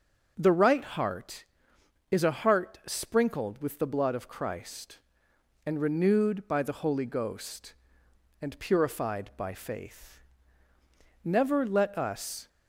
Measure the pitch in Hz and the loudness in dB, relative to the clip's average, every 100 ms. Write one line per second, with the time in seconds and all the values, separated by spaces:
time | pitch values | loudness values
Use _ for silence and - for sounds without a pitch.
0 | _ _ _ - 175 170 208 285 - - | _ _ _ 2 4 8 6 6 -2 -2
1 | 110 92 - - _ _ _ _ _ _ | -2 -4 -12 -20 _ _ _ _ _ _
2 | _ 190 165 - 220 196 - - - - | _ 2 2 2 2 2 0 -14 -10 -10
3 | - 226 233 151 107 107 143 - 143 139 | 0 2 2 0 -6 -4 -8 -4 -2 0
4 | 135 123 - - 123 90 - - - - | 0 -2 -8 -6 -6 -6 -10 -16 -18 -20
5 | _ _ _ _ _ _ - 151 151 156 | _ _ _ _ _ _ -6 -2 0 2
6 | 185 214 214 202 - 147 139 - 160 139 | 4 4 2 -2 -2 -2 -2 -2 -2 -2
7 | 123 127 110 95 - - - _ _ _ | -2 -4 -4 -6 -12 -14 -18 _ _ _
8 | _ _ _ _ 143 135 - 180 151 - | _ _ _ _ -12 -10 0 2 2 0
9 | 117 104 98 - 95 95 - 104 92 - | -4 -4 -8 -8 -8 -8 -10 -10 -12 -18
10 | - - _ _ _ _ _ _ _ _ | -20 -20 _ _ _ _ _ _ _ _
11 | _ _ 170 196 269 285 240 196 202 196 | _ _ 0 2 2 0 2 2 2 -2
12 | 120 98 - - - _ | -4 -6 -10 -12 -16 _